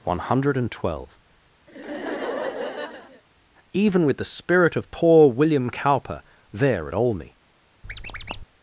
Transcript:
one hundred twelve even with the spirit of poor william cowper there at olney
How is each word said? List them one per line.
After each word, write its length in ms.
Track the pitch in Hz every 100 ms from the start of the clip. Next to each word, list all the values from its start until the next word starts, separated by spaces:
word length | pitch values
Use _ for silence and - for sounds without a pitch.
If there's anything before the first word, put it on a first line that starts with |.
one 140 | - 87
hundred 400 | - 123 139 135 113
twelve 440 | - 95 73 69 _ _ _ _ _ _ - - 294 - - - 539 - - - - - - - - _ _ _ _ _
even 320 | 180 208 185
with 120 | 151 123
the 140 | 101
spirit 440 | - - 180 170
of 160 | - -
poor 400 | - 170 160 151
william 400 | 117 156 143 123
cowper 500 | - 143 135 - 71 _ _ _
there 340 | 101 139 101 73
at 80 |
olney 400 | 95 123 95 - _ _ _ _ _ - - - - - - - _